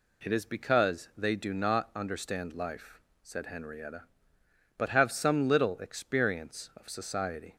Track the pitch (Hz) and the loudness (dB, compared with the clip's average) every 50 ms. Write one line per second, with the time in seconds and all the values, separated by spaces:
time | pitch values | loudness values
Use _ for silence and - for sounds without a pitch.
0 | _ _ _ _ - 101 107 113 - - 117 110 - - 131 123 107 95 87 82 | _ _ _ _ -2 0 0 0 0 -2 -8 -8 2 4 6 6 6 4 2 -4
1 | - - _ - 101 107 107 101 107 101 98 95 101 104 110 113 - - _ 104 | -10 -16 _ -2 0 0 0 0 -2 -4 -2 0 2 2 2 2 0 -2 _ -6
2 | 104 98 98 87 - - 98 92 87 85 80 82 90 85 80 - - - - - | -4 -4 -4 -6 -4 -4 -4 -4 -4 -6 -4 -6 -6 -6 -6 -10 -14 -20 -20 -20
3 | _ _ _ _ _ - - 85 85 - 90 82 80 76 78 76 78 76 78 85 | _ _ _ _ _ -8 -8 -8 -6 -6 -10 -10 -10 -10 -10 -10 -10 -10 -10 -12
4 | - _ _ _ _ _ _ _ _ _ _ _ _ _ _ - 113 104 120 131 | -16 _ _ _ _ _ _ _ _ _ _ _ _ _ _ -4 -4 4 6 6
5 | 135 120 - - - 151 151 147 135 131 143 156 143 101 90 - 95 - - - | 6 6 2 0 2 2 4 4 4 4 4 4 4 2 0 -4 -8 -10 -10 -14
6 | - _ - 131 127 107 92 82 80 78 - - - - _ - - - - - | -8 _ 0 2 2 2 0 -2 -8 -12 -12 -14 -14 -14 _ -20 -14 -12 -10 -10
7 | 95 - - 98 95 90 82 78 82 87 - | -8 -4 -2 -2 -2 -2 -4 -6 -10 -12 -18